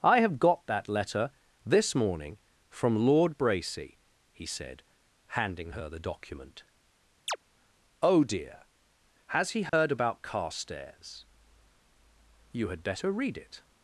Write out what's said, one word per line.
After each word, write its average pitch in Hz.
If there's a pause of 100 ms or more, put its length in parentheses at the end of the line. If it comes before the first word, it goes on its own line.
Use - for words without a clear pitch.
"I 226
have 185
got 170
that 104
letter 104 (340)
this 185
morning 92 (320)
from 117
Lord 156
Bracy," 92 (320)
he 98
said, 65 (560)
handing 87
her 85
the 80
document. 71 (1400)
"Oh 165
dear! 87 (640)
Has 175
he 220
heard 160
about 120
Carstairs?" - (1300)
"You 110
had 82
better 101
read 220
it." - (220)